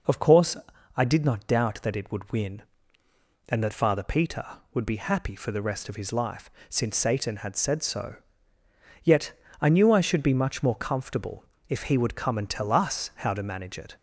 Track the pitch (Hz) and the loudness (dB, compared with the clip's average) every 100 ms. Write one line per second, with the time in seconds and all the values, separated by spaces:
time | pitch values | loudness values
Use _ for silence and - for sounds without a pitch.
0 | - - - 165 170 - - - _ - | 0 0 8 8 8 -6 -14 -20 _ -2
1 | 123 156 151 107 - 117 117 - 113 104 | 2 4 2 -2 0 2 2 -2 -4 -6
2 | 98 104 - 113 98 101 _ _ _ _ | -6 -8 -4 -4 -4 -10 _ _ _ _
3 | _ _ _ _ - 117 110 - 110 98 | _ _ _ _ -4 -2 -2 0 0 0
4 | - 147 165 - - - _ 127 110 107 | 0 0 0 -4 -12 -16 _ -6 -4 -6
5 | - 196 - 98 - 104 104 101 - 107 | -2 -4 -4 -8 -6 -4 -4 -6 -8 -10
6 | 98 113 117 - - - - - 113 - | -4 -2 -4 -8 -18 -20 -8 -4 -4 -2
7 | 120 131 - 104 104 - - 156 - - | 0 0 -2 -6 -8 -4 -2 -2 -4 -6
8 | - - _ _ _ _ _ _ - - | -8 -14 _ _ _ _ _ _ -20 -2
9 | - 156 - - - - 151 170 214 214 | 4 4 2 -16 -20 0 4 6 6 6
10 | 175 165 139 131 131 - 131 110 - 131 | 2 2 2 2 0 0 0 0 -4 -4
11 | - 117 98 98 _ _ _ 131 - 135 | -4 -6 -6 -10 _ _ _ -6 0 2
12 | 117 - - 113 101 - 104 123 185 - | 2 -2 -4 -2 -4 -6 0 2 0 -6
13 | - - 120 101 101 92 92 - - - | -10 -6 -4 -4 -6 -8 -10 -12 -16 -20